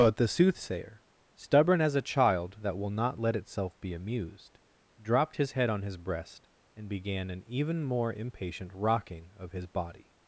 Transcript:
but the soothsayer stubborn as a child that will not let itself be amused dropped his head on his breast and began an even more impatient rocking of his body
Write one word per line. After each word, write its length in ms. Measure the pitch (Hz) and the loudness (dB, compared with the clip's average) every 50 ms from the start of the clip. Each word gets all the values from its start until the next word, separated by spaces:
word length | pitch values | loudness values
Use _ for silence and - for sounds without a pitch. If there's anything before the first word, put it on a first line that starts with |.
but 140 | 117 113 110 | 6 4 4
the 120 | - 123 | 4 0
soothsayer 760 | 107 - - 175 190 - - - - 95 85 - - 113 - _ _ _ _ _ _ _ | 0 4 4 4 4 4 0 -6 -8 -8 -8 -8 -12 -18 -20 _ _ _ _ _ _ _
stubborn 440 | - - - - 143 156 170 180 170 | -20 -2 4 6 6 6 6 4 4
as 140 | 160 156 139 | 4 2 2
a 80 | 139 | 0
child 560 | 131 - - 135 127 110 95 87 87 92 92 107 | -2 0 2 4 6 6 6 2 -2 -6 -10 -4
that 140 | 104 101 87 | -4 -4 -2
will 140 | 98 101 101 | -2 -4 -2
not 300 | 104 107 113 127 - 98 | -2 0 0 -2 -2 0
let 160 | 113 113 110 | -2 0 0
itself 440 | 104 95 - - 107 95 92 _ _ | -2 -6 -6 -4 -4 -4 -4 _ _
be 140 | - 92 87 | -8 -8 -6
amused 640 | 85 92 104 120 120 90 82 95 98 - - _ - _ _ _ _ _ _ _ - | -6 -6 -4 -4 -4 -4 -6 -10 -16 -20 -20 _ -20 _ _ _ _ _ _ _ -12
dropped 360 | 107 107 117 131 156 - - | 0 2 4 4 4 2 0
his 160 | - 143 135 | -2 -2 0
head 180 | - 131 127 113 | 2 0 0 0
on 140 | 107 101 98 | 0 -2 -4
his 120 | 101 95 | -6 -8
breast 520 | 87 85 92 87 82 82 - - - _ _ _ _ _ _ _ | -6 -4 -4 -4 -4 -6 -10 -18 -20 _ _ _ _ _ _ _
and 140 | 110 107 | -14 -8
began 420 | 98 101 95 92 101 98 95 92 92 | -8 -6 -6 -4 -4 -4 -4 -4 -6
an 120 | 92 92 90 | -8 -10 -10
even 380 | - 120 131 147 156 170 165 151 | -6 -4 -4 -2 -2 -2 -4 -2
more 300 | 131 123 123 117 113 - | -2 -2 0 -2 -2 -4
impatient 600 | - 113 127 - - 98 90 - - 98 90 92 | -4 -8 -8 -6 -6 -6 -6 -6 -8 -12 -12 -6
rocking 600 | 95 101 110 117 113 - - 87 82 82 85 - | -2 0 2 2 0 -2 -8 -14 -14 -14 -18 -16
of 140 | - 92 85 | -14 -14 -10
his 160 | - 92 90 | -8 -10 -10
body 480 | 85 _ 92 85 85 85 - - _ _ _ _ | -4 _ -4 -4 -4 -10 -18 -20 _ _ _ _